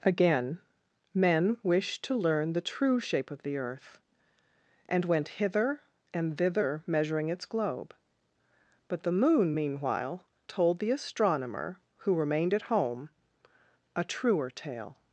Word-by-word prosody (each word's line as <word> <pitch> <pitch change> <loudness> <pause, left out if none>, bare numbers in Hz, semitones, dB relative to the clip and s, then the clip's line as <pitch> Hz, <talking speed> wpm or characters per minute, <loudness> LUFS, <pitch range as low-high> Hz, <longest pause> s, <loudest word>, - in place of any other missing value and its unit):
Again, 170 - +4 0.6
men 185 +3 +4
wished 185 -1 +1
to 265 - -1
learn 165 -6 +1
the 175 +1 -2
true 260 -2 +2
shape 185 - -2
of 145 -2 -11
the 140 0 -3
earth, 130 0 -8 0.9
and 180 0 +2
went 160 0 0
hither 215 +8 +1 0.3
and 165 -3 -2
thither 180 -4 +1
measuring 155 -1 0
its 180 +1 -4
globe; 225 -2 -3 0.9
but 175 -2 -5
the 175 - 0
moon, 200 - +4
meanwhile, 140 +2 -2 0.2
told 175 -2 +2
the 215 +3 0
astronomer 185 - -1 0.2
who 195 -3 +1
remained 160 +3 +1
at 210 +3 0
home 145 - 0 0.9
a - - +1
truer 190 - +1
tale. 125 -5 -10
175 Hz, 130 wpm, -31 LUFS, 150-200 Hz, 0.9 s, Again